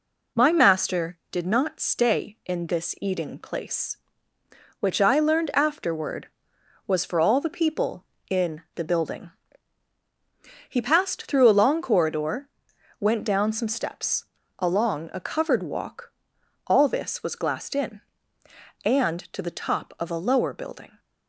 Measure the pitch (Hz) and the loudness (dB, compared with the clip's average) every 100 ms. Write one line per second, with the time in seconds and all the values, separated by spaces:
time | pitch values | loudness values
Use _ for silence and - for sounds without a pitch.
0 | _ _ _ - 269 339 226 185 - 180 | _ _ _ 2 4 6 4 4 0 -2
1 | 165 - _ 175 175 220 311 - - - | -4 -8 _ -4 0 0 0 -6 -8 0
2 | 240 170 - - - 175 170 165 - - | 2 2 -4 -14 -6 -4 -2 -4 -4 -6
3 | 196 170 151 175 - - - - - - | -4 -2 -4 -8 -8 -8 -6 -8 -8 -12
4 | _ _ _ _ _ - - _ 196 - | _ _ _ _ _ -20 -20 _ -2 2
5 | 202 285 302 320 320 - 302 - 170 160 | 2 4 2 0 0 0 -2 -2 -6 -4
6 | 151 - - _ _ _ _ _ - 185 | -4 -6 -12 _ _ _ _ _ -2 -2
7 | - 170 170 254 302 - 320 311 143 180 | 0 2 4 2 0 0 -2 0 -2 -4
8 | _ _ _ 185 175 156 _ - 165 170 | _ _ _ 0 0 -4 _ -8 0 0
9 | 160 - 170 _ _ _ _ _ _ _ | 0 -6 -12 _ _ _ _ _ _ _
10 | _ _ _ _ - - - 247 233 330 | _ _ _ _ -20 -20 -4 -4 2 2
11 | 392 - - 277 247 202 233 320 311 202 | 2 -8 -2 6 6 8 4 2 2 2
12 | 160 151 151 226 285 _ _ _ _ _ | 2 0 -2 -4 -8 _ _ _ _ _
13 | 208 220 214 196 214 220 220 - - - | 0 0 0 0 0 -2 -6 -4 -8 -6
14 | - - _ _ _ _ 180 190 226 151 | -6 -6 _ _ _ _ 0 0 0 -2
15 | 160 175 - - 320 226 156 - - - | -6 -10 -6 -2 2 0 0 -6 -6 -12
16 | - _ _ _ _ _ - 208 285 151 | -20 _ _ _ _ _ 2 4 4 0
17 | - - 175 - 160 135 - 277 254 196 | -4 -6 -8 -4 -4 -4 -4 -4 -4 -10
18 | _ _ _ _ _ - - _ - 277 | _ _ _ _ _ -20 -20 _ 0 2
19 | 190 170 - - 170 - - 180 - - | 0 -2 -8 -6 -6 -6 -4 -4 -4 -8
20 | 170 170 190 262 160 - - - - _ | -4 -2 2 2 0 -4 -10 -12 -18 _
21 | _ _ | _ _